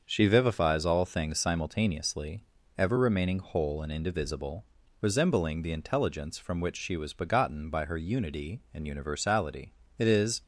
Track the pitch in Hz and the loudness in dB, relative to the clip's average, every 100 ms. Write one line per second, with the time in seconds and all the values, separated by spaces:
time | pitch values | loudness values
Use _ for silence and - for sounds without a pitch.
0 | - - 104 113 127 104 82 78 85 87 | -6 4 6 6 4 2 2 4 4 2
1 | 90 87 78 80 87 85 78 - 110 73 | 2 0 -2 0 0 0 -2 0 0 0
2 | - - 73 95 _ _ _ - 92 123 | -4 -4 -8 -10 _ _ _ -2 0 4
3 | 123 98 90 92 - 90 76 73 76 78 | 4 4 2 0 -2 0 0 -2 -4 -2
4 | 82 85 73 76 71 85 - _ _ _ | -2 -2 -4 -4 -6 -8 -14 _ _ _
5 | 107 104 175 123 80 80 82 80 - 139 | 0 2 4 4 2 -2 -4 -6 -2 0
6 | 104 78 76 - - 87 87 - - 85 | 0 -2 -10 -10 -6 -2 -2 -4 -6 -4
7 | 76 - 85 120 104 76 78 78 76 82 | -4 -6 0 0 0 -4 -4 -4 -4 -4
8 | 82 - 80 73 73 113 _ 85 76 71 | -2 -2 -2 -6 -8 -10 _ -10 -8 -6
9 | 71 73 101 107 78 69 - _ _ - | -6 -4 0 0 0 -8 -16 _ _ 0
10 | 113 107 110 - | 4 4 2 -2